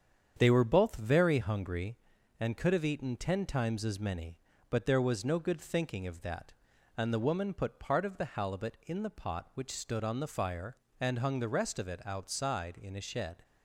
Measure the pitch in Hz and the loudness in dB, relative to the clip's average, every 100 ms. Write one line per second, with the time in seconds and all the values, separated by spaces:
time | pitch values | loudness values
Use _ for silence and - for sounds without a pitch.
0 | _ _ _ - 120 123 117 165 220 - | _ _ _ 4 8 8 8 6 4 0
1 | 107 151 180 143 107 104 90 87 95 117 | 4 6 6 4 2 -2 -2 -2 -4 -8
2 | _ _ _ _ 113 113 170 185 151 147 | _ _ _ _ -4 0 2 2 0 -2
3 | 131 120 - 190 185 135 113 113 110 98 | -4 -2 0 0 0 0 0 0 -2 -2
4 | 104 87 82 82 _ _ _ 120 - 131 | -2 -4 -8 -14 _ _ _ -2 4 4
5 | 127 113 123 165 160 165 - 170 160 101 | 4 2 0 0 -2 -4 -2 -2 -2 -4
6 | 92 85 87 82 - - _ _ _ - | -6 -6 -6 -6 -10 -20 _ _ _ -4
7 | 117 113 123 175 202 - 120 - - 143 | 0 2 2 0 -2 -2 -4 -4 0 0
8 | 196 185 165 - 98 95 113 - - 180 | 0 -6 -6 -2 -2 -2 -6 -8 -8 -6
9 | 214 - - 85 - - 131 - - 113 | -6 -6 -6 -6 -6 -10 -8 -10 -4 -2
10 | 110 120 151 - 95 87 98 - _ _ | 0 -2 -4 -2 -2 -2 -8 -12 _ _
11 | 127 123 135 135 117 151 226 - 92 87 | -2 0 0 0 0 0 -2 -4 -6 -6
12 | 98 98 92 - 135 113 85 - 98 98 | -6 -8 -6 -4 -2 -2 -4 -10 -10 -8
13 | - 120 87 87 _ _ | -6 -6 -6 -8 _ _